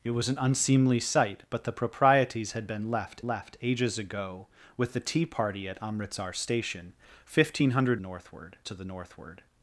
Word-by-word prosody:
It 120 - -3
was 120 +1 0
an 130 - -1
unseemly 130 -1 +4
sight, 115 -4 +2
but - - -5
the - - -3
proprieties 130 -6 +3
had 115 -3 -7
been 110 0 -6
left 110 -4 -4
left 115 -4 -6
ages 120 -3 0
ago, 95 -2 -8 0.3
with 125 0 -1
the 125 - -1
tea 160 +6 0
party 100 -8 -4
at 95 - -9
Amritsar 105 -3 -6
Station, 95 -6 -3 0.3
fifteen 155 -3 +3
hundred 125 -5 +2
northward 90 -2 -14
to - - -9
the 95 - -13
northward. 95 -1 -14
115 Hz, 170 wpm, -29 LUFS, 100-125 Hz, 0.3 s, unseemly